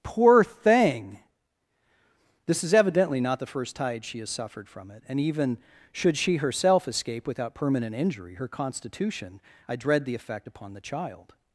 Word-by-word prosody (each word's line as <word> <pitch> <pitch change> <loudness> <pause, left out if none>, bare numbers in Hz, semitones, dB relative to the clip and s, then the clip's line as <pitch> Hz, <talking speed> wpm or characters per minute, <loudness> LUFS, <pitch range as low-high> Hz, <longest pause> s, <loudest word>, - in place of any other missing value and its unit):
Poor 235 0 +7
thing! 200 - +3 1.3
this 165 +1 0
is 170 - -3
evidently 185 -9 +4
not 130 +1 -2
the - - -7
first 130 -4 -8
tide 120 -5 -5
she 120 - -9
has 110 - -10
suffered 110 -3 -8
from 95 +1 -18
it, 105 +2 -21
and 135 +1 -4
even 145 -5 -1 0.3
should 170 -5 +1
she 175 +5 +1
herself 160 +5 +2
escape 115 -1 -5
without 125 -4 -6
permanent 130 -6 -2
injury 115 - -4
her 130 - -8
constitution, 135 - -7 0.3
I 120 - -5
dread 145 +3 0
the 125 -1 -5
effect 110 -3 -11
upon 100 -3 -17
the 100 - -17
child.... - - -10
130 Hz, 165 wpm, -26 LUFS, 115-165 Hz, 1.3 s, Poor